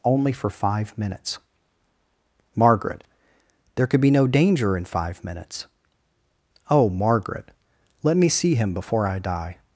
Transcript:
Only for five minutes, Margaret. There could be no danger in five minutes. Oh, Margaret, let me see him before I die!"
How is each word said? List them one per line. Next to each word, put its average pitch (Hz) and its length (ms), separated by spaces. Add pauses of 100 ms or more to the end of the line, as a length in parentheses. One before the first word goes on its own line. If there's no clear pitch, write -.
Only 135 280
for 120 180
five 104 480
minutes, - 400 (1160)
Margaret. 113 480 (720)
There 127 100
could 131 160
be 139 80
no 139 160
danger 131 500
in 87 100
five 87 380
minutes. 87 440 (1040)
Oh, 139 180
Margaret, 101 600 (520)
let 160 160
me 180 100
see 160 280
him 107 180
before 101 320
I 95 140
die!" 90 380 (180)